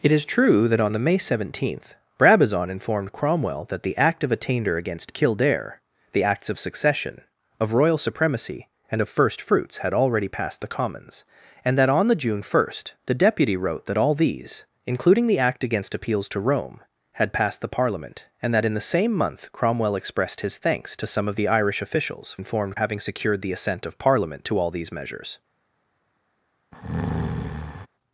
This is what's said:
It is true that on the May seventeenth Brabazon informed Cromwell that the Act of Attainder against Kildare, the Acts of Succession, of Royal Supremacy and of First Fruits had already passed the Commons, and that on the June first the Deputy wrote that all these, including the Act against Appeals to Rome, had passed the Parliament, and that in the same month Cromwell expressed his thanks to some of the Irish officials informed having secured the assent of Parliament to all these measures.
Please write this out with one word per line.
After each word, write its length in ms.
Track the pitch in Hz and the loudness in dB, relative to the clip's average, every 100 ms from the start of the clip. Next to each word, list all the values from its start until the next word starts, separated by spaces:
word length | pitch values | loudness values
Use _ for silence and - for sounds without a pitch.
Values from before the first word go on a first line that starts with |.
It 100 | 147 | 6
is 140 | 151 | 4
true 420 | - - 254 107 113 | 2 2 6 6 4
that 120 | 113 | 4
on 140 | 107 | 2
the 120 | 107 | 2
May 140 | 135 185 | 0 0
seventeenth 720 | - 117 98 - 123 73 - - _ - | 0 -2 -2 -4 -4 -6 -12 -20 _ 4
Brabazon 540 | 143 208 123 95 90 | 6 6 4 2 -2
informed 400 | 92 - 107 98 | -6 -4 -4 -4
Cromwell 540 | - 147 170 101 69 | -4 0 0 -2 -4
that 180 | - 95 | -6 -4
the 120 | 95 - | -4 2
Act 260 | 151 - | 2 2
of 80 | 135 | -2
Attainder 440 | 117 - 123 101 | -2 0 -2 0
against 380 | 85 87 85 - | -2 -4 -8 -12
Kildare, 680 | - 143 104 139 85 53 - _ _ _ | 0 0 2 2 0 -4 -16 _ _ _
the 100 | 107 | 0
Acts 260 | 98 101 - | 2 0 -4
of 80 | 101 | -6
Succession, 640 | 90 - 151 139 - - _ _ _ _ | -6 0 0 0 -6 -12 _ _ _ _
of 140 | 110 | 2
Royal 240 | 117 156 160 | 4 4 2
Supremacy 720 | - - 160 123 - 64 - _ _ | -2 0 0 0 -6 -10 -14 _ _
and 120 | 110 | -2
of 80 | 104 | -2
First 320 | - 123 - | 2 2 2
Fruits 360 | - 110 - - | 0 0 0 -6
had 140 | 95 | -2
already 380 | 98 131 113 98 | 2 2 0 -2
passed 320 | - 78 - | -4 -6 -8
the 60 | - | -8
Commons, 580 | - 127 67 - - _ _ - - 127 | -4 -6 -6 -16 -20 _ _ -20 -6 0
and 120 | 131 | 2
that 120 | 131 | 4
on 180 | 143 220 | 4 4
the 80 | 196 | 2
June 260 | 127 104 | 0 -2
first 520 | - 156 92 - - _ - | 2 2 2 -6 -14 _ -4
the 80 | |
Deputy 440 | 127 - - 127 92 | 2 2 4 0 2
wrote 300 | 90 78 - | 0 -2 -2
that 100 | 104 | 0
all 160 | 131 | 2
these, 500 | 147 156 67 - - - _ - | 2 0 0 -10 -14 -16 _ -6
including 420 | 123 170 208 240 | 2 6 6 6
the 100 | 170 | 2
Act 260 | 127 - | 2 0
against 300 | 120 110 - | -2 -2 -2
Appeals 360 | 110 - 107 98 | -6 -2 -2 -2
to 100 | 101 | -2
Rome, 400 | 107 139 67 - - _ _ | 0 0 -2 -14 -20 _ _
had 200 | - 104 | -2 -2
passed 260 | - 104 - | 0 -2 -2
the 80 | 113 | -6
Parliament, 560 | - 127 92 67 - - _ | -2 -2 -2 -8 -16 -20 _
and 120 | 120 | 0
that 120 | 113 110 | 2 2
in 80 | |
the 60 | 107 | 0
same 320 | - 165 226 | 0 0 2
month 400 | 202 92 69 - | 0 -2 -4 -20
Cromwell 440 | - 117 117 107 98 | -2 0 2 0 -2
expressed 440 | - - 92 - | -2 -2 -2 -4
his 160 | 101 - | -6 -2
thanks 400 | 170 80 - - | -2 -2 -6 -8
to 100 | 104 | -2
some 220 | - 104 | -2 -2
of 80 | 104 | -2
the 120 | 104 | 0
Irish 340 | 110 101 - | 2 0 -2
officials 520 | 101 - - - - - | -4 -4 -4 -10 -12 -12
informed 400 | 95 110 101 98 | -6 -4 -4 -4
having 260 | 107 104 | -4 -4
secured 400 | - - 110 101 | -6 -4 -2 -2
the 100 | 98 | -4
assent 340 | 92 - 90 82 | -4 -4 -4 -8
of 120 | - | 0
Parliament 480 | 135 131 85 71 - | 2 2 0 -6 -4
to 120 | 104 | 0
all 140 | 85 | 0
these 200 | 87 80 | -4 -8
measures. 460 | 78 69 - - - _ _ _ _ _ _ _ _ _ _ _ _ _ - 80 80 78 80 80 80 76 76 78 82 95 _ _ | -10 -10 -12 -14 -16 _ _ _ _ _ _ _ _ _ _ _ _ _ -18 -8 -4 -4 -4 -4 -4 -6 -8 -10 -14 -18 _ _